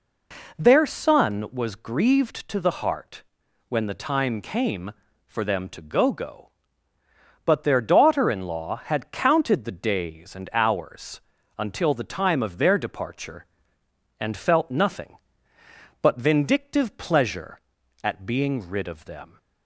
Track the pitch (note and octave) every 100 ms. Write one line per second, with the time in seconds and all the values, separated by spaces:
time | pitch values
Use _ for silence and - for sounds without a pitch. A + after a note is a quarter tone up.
0 | _ _ _ - - - D#3 C#4 D#4 -
1 | - D4+ A#2+ G#2 G#2+ B2+ A#2 G2+ - B2
2 | A3+ C4+ B3 - - G3+ E3+ - G2+ D#2
3 | - - _ _ _ _ _ A#2 G#2+ F#2+
4 | - C3+ C3+ A2 - A3 B3+ F#2+ F#2+ -
5 | _ _ _ - G#2 F#2+ F#2 - D#2 D3
6 | C4 F3 D2 G#1+ - _ _ _ _ _
7 | _ _ _ _ - D3+ D3+ C3 A2 F#3
8 | D4+ D4 F#3+ G2+ F#2 E2 E2 A#2 - D3+
9 | - - B3+ D#4+ D4+ F#3 A2 F2 A2 G2
10 | E2+ D#2+ F2 F#2+ F#2+ A2+ A2 G2 D#2 -
11 | - - _ _ _ - G#2 - E3 A#2+
12 | A2 - F#3+ D#3 A2 F2 D#3+ G3 A2+ -
13 | E2+ - - E2 - _ _ _ _ _
14 | _ _ G#2+ G#2+ - E3 - C3 G3 -
15 | - - _ _ _ _ - - - _
16 | D3+ B2+ C3 D3+ C#3+ C#4 _ C#4+ A#3+ -
17 | - D#3+ A#2 F#2+ D2+ - _ _ _ _
18 | G#2+ - F#2+ B2 C#3 C3+ F2 G2 F2 D#2+
19 | - D2+ E2+ _ _ _